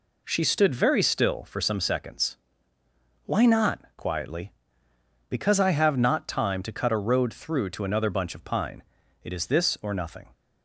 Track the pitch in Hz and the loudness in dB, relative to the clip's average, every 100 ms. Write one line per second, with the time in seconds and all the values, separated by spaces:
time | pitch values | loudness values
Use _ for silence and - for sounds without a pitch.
0 | _ _ - - 156 - 196 123 220 269 | _ _ -6 -2 -2 2 2 4 2 2
1 | 143 - 110 62 - - - 104 - 80 | 0 2 0 0 -8 -4 -2 -2 -2 -4
2 | - - - - _ _ _ _ _ _ | -4 -6 -6 -6 _ _ _ _ _ _
3 | _ _ - 175 240 226 214 90 - - | _ _ -2 4 6 6 2 -2 -14 -6
4 | 90 80 65 85 101 _ _ _ _ _ | -4 -4 -4 -8 -8 _ _ _ _ _
5 | _ _ _ - 196 196 190 151 156 135 | _ _ _ -2 0 2 2 4 2 4
6 | 120 156 - - 107 95 95 - 123 110 | 2 2 -2 -2 -2 -2 -4 -2 0 0
7 | 101 127 123 - - 156 95 - 98 107 | 2 2 0 -4 -6 -2 -2 -2 -2 0
8 | 107 95 90 - - 113 73 50 _ _ | 0 -2 -4 -8 -4 -4 -4 -10 _ _
9 | _ _ - 90 - 143 175 - 104 98 | _ _ -8 -8 0 0 0 -4 -4 -4
10 | 85 - - _ _ _ | -4 -8 -18 _ _ _